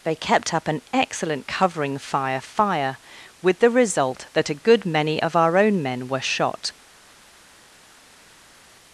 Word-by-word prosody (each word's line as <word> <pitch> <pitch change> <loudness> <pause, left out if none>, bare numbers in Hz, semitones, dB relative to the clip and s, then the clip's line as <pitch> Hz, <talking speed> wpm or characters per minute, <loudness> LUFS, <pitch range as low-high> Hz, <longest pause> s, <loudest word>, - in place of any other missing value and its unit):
They 160 -2 -2
kept - - +1
up 160 0 -2
an 155 -1 -2
excellent 190 - -2
covering 155 -7 -1
fire 130 -1 -3
fire, 145 -8 -1 0.5
with 185 0 +2
the 235 - +7
result 180 - +1
that 160 0 +1
a 155 - -3
good 225 +9 +4
many 155 -3 -1
of 165 +1 -2
our 165 +1 +4
own 200 -4 +4
men 125 -1 -5
were 135 0 -4
shot. 120 - -1
160 Hz, 140 wpm, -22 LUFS, 140-190 Hz, 0.5 s, the